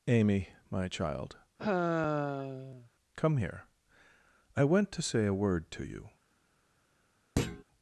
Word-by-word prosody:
'Amy, 105 -5 +5 0.2
my 95 -2 -1
child, - - -4 1.8
come 155 -3 +3
here. 105 -10 -3 0.9
I 140 - +6
went 195 +7 +5
to 170 - -4
say 115 -6 +2
a 100 - +3
word 95 -4 0
to - - -8
you. - - -11
105 Hz, 100 wpm, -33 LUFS, 95-140 Hz, 1.8 s, I